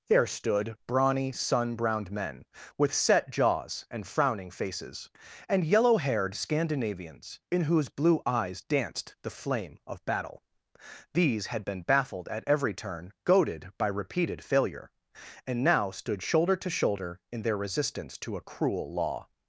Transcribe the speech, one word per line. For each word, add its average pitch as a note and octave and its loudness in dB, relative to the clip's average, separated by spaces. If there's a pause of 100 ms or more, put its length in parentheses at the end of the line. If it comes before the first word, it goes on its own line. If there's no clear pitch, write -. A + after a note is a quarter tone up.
There D#3 6
stood G#2+ -2 (100)
brawny, C3+ 2
sun A#2+ 0
browned A2 -2
men, F2 -6 (300)
with D3 4
set - 4
jaws A2 0
and G#2+ -6
frowning A2 0
faces, F2 -8 (400)
and F#3+ 4
yellow A3 6
haired A2+ 0
Scandinavians A2 -4 (100)
in F3 2
whose D#3 2
blue D#3+ 2
eyes G#2 0
danced - -2
the A#2+ -4
flame A2 -4
of G2 -10
battle. G2+ -4 (680)
These B2+ 2
had A2 -6
been G2 -4
baffled G#2+ 0
at G#2+ -6
every C#3 2
turn, F2+ -8 (140)
goaded G2 2
by A2 0
repeated G2+ -2
failure, G#2+ 0 (540)
and B2 0
now A#2+ 4
stood G2+ -4
shoulder E3+ 2
to F3+ -6
shoulder F#2+ -2 (100)
in A#2 -6
their G#2+ 2
resistance G2 -4
to G#2+ -6
a E2+ -10
cruel F#2 -2
law. D2+ -2 (220)